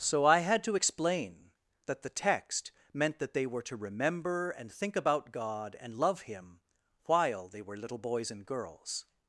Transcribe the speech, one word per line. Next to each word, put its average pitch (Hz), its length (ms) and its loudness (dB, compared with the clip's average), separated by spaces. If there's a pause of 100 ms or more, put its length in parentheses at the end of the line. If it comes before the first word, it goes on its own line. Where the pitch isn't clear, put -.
So 143 240 4
I 160 140 10
had 190 240 2
to 214 120 0
explain 160 760 0 (360)
that - 160 -4
the - 140 -8
text - 560 0 (220)
meant 151 260 0
that 135 140 -4
they 135 120 2
were 120 180 -4
to 127 120 -8
remember 160 760 -2
and 117 220 -10
think 202 240 -4
about 147 340 2
God 107 480 -4
and 120 160 -12
love 170 280 2
Him 92 400 -14 (420)
while 123 460 2
they 104 100 -12
were 101 160 -8
little 113 220 -8
boys 117 320 -2
and 101 160 -12
girls. 101 580 -6 (240)